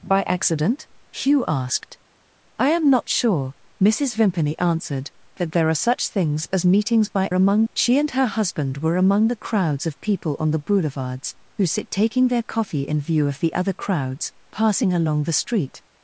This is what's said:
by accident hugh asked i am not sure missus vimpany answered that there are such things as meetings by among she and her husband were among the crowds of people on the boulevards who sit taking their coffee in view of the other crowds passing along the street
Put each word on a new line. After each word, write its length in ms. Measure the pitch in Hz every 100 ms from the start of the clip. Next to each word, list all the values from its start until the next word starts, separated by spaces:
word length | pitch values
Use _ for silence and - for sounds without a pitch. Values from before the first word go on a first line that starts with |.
by 200 | - 196
accident 640 | - 180 - 156 160 269 - - -
hugh 340 | - 269 285 -
asked 520 | 135 127 - - - _ _ _ _ _ -
i 120 | 269
am 200 | 339 302
not 180 | 269 -
sure 460 | - 240 165 135 - - _
missus 360 | 196 220 277
vimpany 420 | 214 208 175 147 -
answered 540 | 175 165 - 139 139 - -
that 160 | - 160
there 180 | 170 160
are 180 | 160 240
such 200 | 247 -
things 400 | 196 160 151 -
as 140 | 185
meetings 440 | 180 196 208 226 214
by 200 | 196 190
among 300 | 185 190 208 220
she 240 | - - 262
and 120 | 302
her 160 | 254 240
husband 500 | 214 208 - 135 139
were 180 | 160 175
among 300 | 185 202 220
the 160 | 247
crowds 420 | - 214 170 143
of 140 | 165 -
people 380 | - 196 165 143
on 120 | 156
the 120 | 151
boulevards 720 | 147 202 151 139 127 131 - - - -
who 100 | 185
sit 240 | - -
taking 380 | - 220 254 254
their 140 | 240
coffee 400 | - 226 214 143
in 180 | 139 151
view 260 | 147 160 143
of 140 | 139
the 120 | 165
other 200 | 180 185
crowds 580 | 185 - 170 131 131 - - -
passing 420 | - 220 202 190
along 300 | 180 160 151
the 100 | 151
street 480 | 156 - 233 143 - _ _